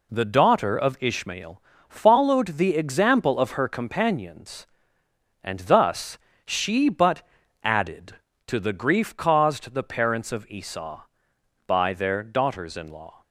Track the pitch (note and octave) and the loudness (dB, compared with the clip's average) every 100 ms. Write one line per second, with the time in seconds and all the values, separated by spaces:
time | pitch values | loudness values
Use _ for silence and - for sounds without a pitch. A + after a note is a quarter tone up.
0 | _ A2 G#2+ B2 G3 A#3+ G#2 G#2+ C3+ C3 | _ -4 2 4 6 4 2 0 0 0
1 | B2 - - F2+ E2 - _ _ _ - | -4 -4 -8 -12 -14 -18 _ _ _ 2
2 | G#3+ B3 C#4 C4 F#3+ D3 F#3+ D#3 D#3 C3 | 6 6 4 2 0 0 0 0 -2 2
3 | G#3+ C4 D3 B2 B2+ - B2+ - A#2+ F3+ | 4 4 2 0 -2 -2 -4 -4 -6 -2
4 | A3+ D#3 F2+ D2+ - - - _ _ _ | -2 -2 -8 -16 -18 -20 -20 _ _ _
5 | _ _ _ _ F#2+ F#2+ F2+ G3+ F#2 - | _ _ _ _ -10 -10 4 4 6 -2
6 | - - _ _ - - - A#3 C#4+ - | -12 -16 _ _ -8 -6 -2 0 0 2
7 | F3+ E3 _ _ _ _ A2 A2 F2 D#2 | 0 0 _ _ _ _ 0 0 0 -8
8 | F2 - _ _ - A#2 G2 F#2 B2 G3+ | -18 -20 _ _ -6 -4 -4 -2 0 0
9 | G#3+ - E3+ D#3 D3+ C#3+ - C3 - - | -2 -4 2 4 2 -2 -8 -8 -6 -2
10 | A#2 A2+ A2+ A2+ G2 G2+ - - D#2+ D2+ | 0 -2 -4 -10 -10 -14 -12 -10 -10 -12
11 | - _ _ _ _ _ - F#2 F2+ F#2 | -20 _ _ _ _ _ 0 2 2 0
12 | F#2+ G2 A2 B2+ C3+ F#2+ E2+ E2+ D#2 D#2 | -2 -2 -4 -2 -2 -4 -12 -12 -12 -16
13 | E2 - _ | -18 -20 _